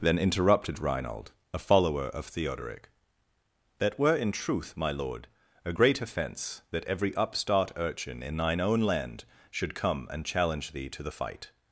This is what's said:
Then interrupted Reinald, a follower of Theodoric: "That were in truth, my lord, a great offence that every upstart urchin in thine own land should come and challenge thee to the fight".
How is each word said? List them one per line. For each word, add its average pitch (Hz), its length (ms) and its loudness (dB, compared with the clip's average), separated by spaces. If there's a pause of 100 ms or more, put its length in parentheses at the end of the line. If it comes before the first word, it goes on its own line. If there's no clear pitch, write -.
Then 82 160 4
interrupted 90 600 4
Reinald, 65 500 -4 (260)
a 85 60 -4
follower 80 480 4
of - 180 -8
Theodoric: 62 640 -8 (880)
"That 104 220 0
were 147 160 4
in 107 160 0
truth, 95 440 -2
my 80 160 -2
lord, 65 360 -6 (360)
a 90 100 -4
great 127 280 4
offence - 640 -6 (100)
that 82 140 -2
every 98 300 0
upstart 98 600 0
urchin 69 480 -4
in 76 140 -4
thine 82 240 2
own 110 180 4
land 71 460 0 (260)
should - 240 -4
come 73 340 0
and 78 160 -6
challenge 80 460 0
thee 67 160 -8
to - 160 -10
the 71 80 -4
fight". - 400 -8 (220)